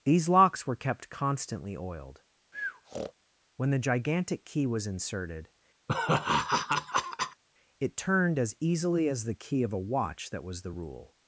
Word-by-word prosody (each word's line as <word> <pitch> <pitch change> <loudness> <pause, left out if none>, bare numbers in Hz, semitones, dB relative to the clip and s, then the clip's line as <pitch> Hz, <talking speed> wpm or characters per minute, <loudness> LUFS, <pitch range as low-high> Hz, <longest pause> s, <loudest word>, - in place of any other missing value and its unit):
These 160 +4 +5
locks 185 0 +8
were 130 - -1
kept 130 +1 -4
constantly 115 -8 -3
oiled. 80 -7 -11 1.3
When 135 +2 +1
the 135 - +3
gigantic 140 +8 0
key 150 -3 -1
was 110 -3 -1
inserted, 90 -4 -5 2.3
it - - -3
turned 180 -5 +3
as 115 -4 0
easily 170 -1 +2
as 125 -5 -2
the 115 - -2
key 135 +1 -1
of 115 -3 -2
a 95 - -1
watch 120 +9 -2
that - - -8
was 90 -1 -8
the 90 -2 -9
rule. 80 -8 -12
125 Hz, 140 wpm, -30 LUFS, 95-155 Hz, 2.3 s, locks